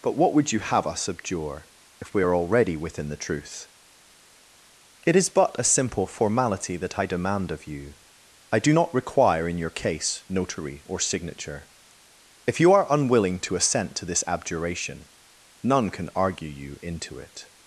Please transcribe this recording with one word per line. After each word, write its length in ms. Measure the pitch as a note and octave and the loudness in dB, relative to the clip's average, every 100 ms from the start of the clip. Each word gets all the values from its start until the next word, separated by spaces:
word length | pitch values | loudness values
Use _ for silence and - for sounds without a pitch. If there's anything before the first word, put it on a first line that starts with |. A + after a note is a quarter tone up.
"But 160 | B2 G#2+ | -2 2
what 160 | F3 | 4
would 180 | D3+ C#3+ | 4 2
you 80 | G#2+ | -2
have 280 | - A#2 E2 | 2 0 0
us 200 | - - | -6 -6
abjure, 600 | F2 - F2 D2+ C#2+ - - - _ | -8 -6 -6 -6 -8 -14 -20 -20 _
if 120 | - | -4
we 100 | G#2 | 2
are 120 | F2+ | 4
already 400 | F2 F2 A#2 F#2+ D#2 | 2 4 4 2 0
within 320 | D#2+ - D2 | -6 -6 -8
the 80 | D2 | -8
truth?" 500 | - D2+ - - - _ _ _ _ - _ _ _ - _ _ _ _ | -6 -6 -6 -16 -18 _ _ _ _ -20 _ _ _ -20 _ _ _ _
"It 120 | - F3 | 4 4
is 120 | F#3 | 4
but 240 | - F#3+ - | 4 2 2
a 60 | |
simple 420 | B2 - B2+ - F#2 | 2 2 0 -2 -4
formality 720 | - G#2+ A#2 B2 G2 - F2+ | 0 2 4 2 0 -4 -6
that 200 | F2+ - | -4 -2
I 100 | F#2+ | -2
demand 440 | F2+ F#2 G2+ F2+ | -2 -2 -2 -2
of 160 | D#2 - | -6 -8
you; 300 | D2 C#2+ - _ _ - - _ | -12 -12 -18 _ _ -20 -20 _
I 80 | A2 | 2
do 120 | D3 | 4
not 220 | D#3+ E3+ | 4 2
require 540 | B2+ - - A#2 E2 E2+ | 0 0 4 4 4 0
in 100 | F2 | -2
your 120 | E2 | -4
case 520 | - - D#2+ - - - | -2 -4 -2 -4 -6 -4
notary 540 | F#2+ F2+ - D2+ C#2+ | -4 -2 -6 -10 -10
or 160 | - F#2 | -8 -4
signature; 720 | - F#2 E2 - - C#2+ - - _ - _ _ _ _ - | -2 -4 -6 -12 -12 -12 -16 -20 _ -20 _ _ _ _ -4
if 140 | A#2+ | 4
you 100 | E3+ | 6
are 160 | G3 F3 | 6 4
unwilling 500 | D3 C3 A#2+ F#2+ F2+ | 2 4 4 4 -2
to 160 | - F2+ | -4 -2
assent 400 | - B2 F#2+ - | 0 0 -2 -6
to 80 | |
this 180 | F2 E2+ - | -4 -4 -2
abjuration, 840 | F2 - E2 E2+ F2 - C#2 - _ _ - - - | -6 -4 -4 -4 -4 -8 -12 -20 _ _ -20 -20 -6
none 260 | A2+ C#3 G2+ | 2 2 2
can 220 | - E2+ | -4 -6
argue 400 | - F#2+ F#2 D#2 | 0 0 -2 -10
you 280 | C#2 C#2 C#2 | -10 -12 -12
into 360 | F2 E2 - B1+ | -10 -8 -10 -14
it." 300 | A#1+ - - _ | -16 -18 -20 _